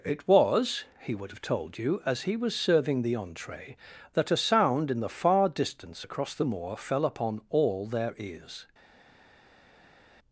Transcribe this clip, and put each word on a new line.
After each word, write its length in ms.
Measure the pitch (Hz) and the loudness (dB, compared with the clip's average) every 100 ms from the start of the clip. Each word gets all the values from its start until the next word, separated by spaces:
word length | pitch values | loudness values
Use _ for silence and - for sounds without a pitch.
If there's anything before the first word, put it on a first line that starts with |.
It 240 | - 151 - | -4 -4 6
was, 580 | 190 104 160 247 - - - | 6 8 2 0 -6 -10 -12
he 120 | - | -6
would 160 | 104 98 | -6 -6
have 140 | - | -12
told 340 | - 110 80 - | -4 -2 -2 -4
you, 240 | 120 185 | -2 -2
as 180 | - 127 | -2 -2
he 120 | 180 | -4
was 200 | 226 233 | -2 -4
serving 480 | - - 165 139 131 | -2 4 4 4 0
the 100 | 117 | 0
entree, 640 | 120 87 82 - 80 - - - - - | -2 -4 -12 -12 -12 -14 -18 -20 -20 -4
that 180 | - 151 | -2 2
a 60 | 175 | 0
sound 520 | - 220 165 131 151 | 4 4 4 2 0
in 100 | 120 | -2
the 100 | 107 | -4
far 380 | - 170 196 196 | 0 4 4 4
distance 580 | - - - 85 - | 2 -4 -4 -18 -16
across 320 | - - 139 | -10 -6 -6
the 100 | - | -2
moor 320 | 151 95 87 107 | -2 -2 -6 -10
fell 280 | - 139 | -4 0
upon 360 | 151 - 113 107 _ | 0 -2 -4 -4 _
all 360 | 147 135 95 | 2 2 0
their 300 | 104 117 113 - | -4 -2 -2 -4
ears. 520 | 101 78 82 - - _ - - - - - - _ - - - - - - - _ | -10 -10 -14 -18 -18 _ -20 -20 -20 -20 -20 -20 _ -20 -20 -20 -20 -20 -20 -20 _